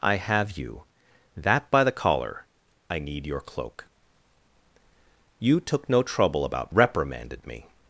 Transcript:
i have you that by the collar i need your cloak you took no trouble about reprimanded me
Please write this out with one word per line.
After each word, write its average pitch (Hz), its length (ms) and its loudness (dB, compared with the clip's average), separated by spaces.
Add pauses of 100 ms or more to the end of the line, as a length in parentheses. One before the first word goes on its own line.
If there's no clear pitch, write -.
i 101 120 2
have 104 420 -2
you 58 260 -12 (520)
that 110 360 0
by 135 120 6
the 131 80 4
collar 64 540 -2 (440)
i 85 100 -4
need 73 260 -8
your 71 160 -6
cloak - 440 -12 (1500)
you 135 200 4
took - 300 -4
no 127 140 4
trouble 76 420 2
about 64 300 -6
reprimanded 71 720 2
me 60 240 -14 (180)